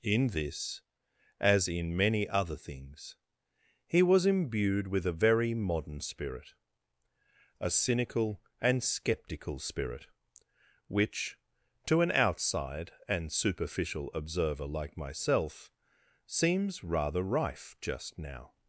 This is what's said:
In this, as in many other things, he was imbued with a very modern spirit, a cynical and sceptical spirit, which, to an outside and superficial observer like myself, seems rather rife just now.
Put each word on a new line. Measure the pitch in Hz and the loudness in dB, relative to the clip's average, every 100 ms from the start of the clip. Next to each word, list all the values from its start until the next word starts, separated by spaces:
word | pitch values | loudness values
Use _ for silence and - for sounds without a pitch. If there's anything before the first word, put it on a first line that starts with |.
In | 107 107 127 | 2 2 2
this, | 85 73 - - - _ _ _ _ _ _ | 0 -4 -6 -10 -10 _ _ _ _ _ _
as | 101 101 92 | 4 4 2
in | 87 85 | -2 -2
many | 85 101 110 101 | 2 2 2 0
other | 98 87 | 0 -2
things, | 73 - 67 67 71 - - _ _ _ _ _ _ _ | -6 -8 -12 -14 -14 -16 -18 _ _ _ _ _ _ _
he | 175 | 4
was | 180 190 185 | 6 6 6
imbued | 190 147 107 101 98 95 | 2 0 2 2 2 2
with | 95 87 | 2 0
a | |
very | 82 110 113 117 | 4 4 6 2
modern | 113 98 82 76 73 | 0 0 0 -2 -8
spirit, | - - 71 64 - _ _ _ _ _ _ _ _ _ _ _ | -10 -6 -6 -6 -12 _ _ _ _ _ _ _ _ _ _ _
a | 90 | -2
cynical | - - 120 120 117 110 104 _ _ | 0 2 2 2 0 -2 -4 _ _
and | 123 127 | 0 0
sceptical | - - - 110 - 78 - 69 | -2 -2 0 -2 -2 -8 -6 -6
spirit, | - - 65 60 - _ _ - _ _ _ _ _ | -6 -4 -4 -6 -14 _ _ -20 _ _ _ _ _
which, | 101 107 - - - _ _ _ _ - | 0 0 0 -8 -10 _ _ _ _ 2
to | 160 | 2
an | 170 | 4
outside | 135 110 85 - 85 67 73 85 - - | 4 2 2 -2 -4 -4 -8 -10 -14 -4
and | 92 80 | -2 -2
superficial | - 104 92 80 - 85 80 71 | 0 0 0 -4 -2 -4 -4 -4
observer | 80 78 85 80 71 71 | -6 -4 0 0 -2 -4
like | 78 73 - | -4 -6 -8
myself, | 69 69 - 127 78 - - _ _ _ _ _ _ | -10 -6 0 0 0 -8 -20 _ _ _ _ _ _
seems | - 165 185 202 180 | 0 2 2 -2 -6
rather | 85 82 73 85 | -2 0 0 -2
rife | 95 131 107 - - - | 0 0 -2 -6 -18 -10
just | - 65 - - | -8 -6 -10 -10
now. | 76 64 58 _ | -10 -12 -16 _